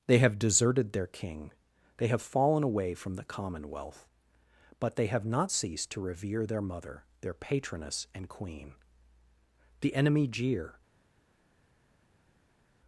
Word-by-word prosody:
They 125 -2 +9
have 120 -5 +6
deserted 115 +2 +5
their 95 -4 -1
king, 80 -6 -11 0.4
they - - +2
have - - +2
fallen 150 +3 +4
away 100 -9 0
from 95 +2 -8
the 95 - -9
Commonwealth; 85 -7 -9 0.7
but - - -1
they - - +2
have 110 - -1
not 180 +12 +1
ceased - - -1
to 105 - -5
revere 100 +4 -3
their 110 -1 -2
Mother, 90 -9 -8 0.2
their - - -6
Patroness 90 - -4
and 95 -2 -11
Queen. 75 -7 -12 1.1
The 140 - +1
enemy 145 +2 +5
jeer 125 +1 -2
105 Hz, 130 wpm, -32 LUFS, 90-125 Hz, 1.1 s, They